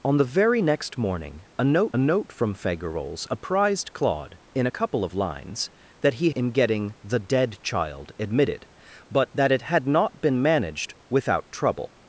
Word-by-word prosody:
On 140 +2 +3
the 140 -3 +3
very 225 - +4
next 150 -3 0
morning 85 - -4 0.2
a - - +3
note 165 - +3
note 155 +10 +2
from 105 -4 -1
Fagerolles 90 -4 -5
apprised 200 0 0
Claude, - - -2 0.2
in 130 -1 +1
a 125 - -1
couple 230 0 -1
of - - -7
lines, 90 -8 -4 0.3
that 140 - +4
he 170 0 +2
in 125 -5 -1
getting 110 -4 +1
'The 120 +4 -1
Dead 115 +1 0
Child' 70 -1 -4
admitted, 115 +7 +1 0.5
but - - +3
that 135 -1 +4
it 130 -2 +4
had 155 +1 +1
not 150 +4 +2
been 135 -6 +2
managed 135 - +1 0.2
without - - +1
trouble. - - -2
130 Hz, 170 wpm, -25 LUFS, 100-150 Hz, 0.5 s, very